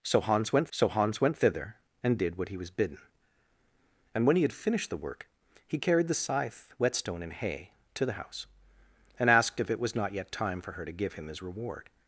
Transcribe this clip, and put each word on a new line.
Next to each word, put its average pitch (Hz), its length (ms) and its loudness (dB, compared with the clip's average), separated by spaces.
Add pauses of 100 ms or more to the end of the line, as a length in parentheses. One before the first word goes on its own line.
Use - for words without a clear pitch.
So - 180 4
Hans 107 300 2
went 143 200 2
so - 180 2
Hans 107 300 0
went 151 160 2
thither, 92 400 0 (280)
and 123 140 2
did 87 200 0
what 90 120 -4
he 98 80 -8
was 90 140 -10
bidden, 95 280 -2 (1160)
and 113 120 2
when 151 80 6
he 180 80 4
had 139 100 0
finished - 360 -4
the 87 80 -6
work, 73 300 -10 (400)
he 156 100 -4
carried 170 300 2
the 165 80 0
scythe, - 640 -4
whetstone, 107 440 0
and 82 120 -8
hay 80 380 -6 (240)
to 135 100 0
the 123 80 -4
house, - 340 -12 (720)
and 120 100 4
asked 117 300 6
if 113 100 -2
it 110 100 0
was 117 160 -2
not 101 180 -2
yet 95 180 -6
time 92 300 -4
for - 120 -10
her 85 120 -8
to 80 60 -8
give 92 220 -4
him 78 140 -10
his 78 140 -10
reward. 92 480 -10 (180)